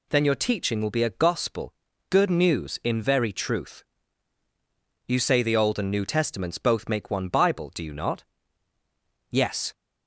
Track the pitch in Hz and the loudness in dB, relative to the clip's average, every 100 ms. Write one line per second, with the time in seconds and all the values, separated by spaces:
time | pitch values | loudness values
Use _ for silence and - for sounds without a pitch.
0 | _ 147 147 139 - 233 - 107 107 117 | _ 2 2 0 0 0 0 -2 0 0
1 | 117 - 170 170 - 90 65 _ _ _ | -2 2 0 2 -8 -8 -10 _ _ _
2 | _ 190 196 175 180 120 71 - 120 113 | _ 2 4 4 4 2 -2 -6 -2 -2
3 | 110 139 117 - - 110 69 - _ _ | 0 0 0 -4 -2 -2 -2 -16 _ _
4 | _ _ _ _ _ _ _ _ _ _ | _ _ _ _ _ _ _ _ _ _
5 | - 127 - 127 113 110 107 104 98 104 | -4 -2 2 2 2 2 2 2 -2 -2
6 | 98 156 151 - 90 - 123 117 - 107 | 0 -2 -2 -4 -6 -2 0 0 0 -4
7 | - 98 92 135 175 156 73 - 78 73 | -2 -4 0 2 2 0 -8 -8 -8 -4
8 | 95 175 _ _ _ _ _ _ _ _ | -4 -6 _ _ _ _ _ _ _ _
9 | _ _ _ 123 120 - - - _ _ | _ _ _ -2 0 -2 -8 -12 _ _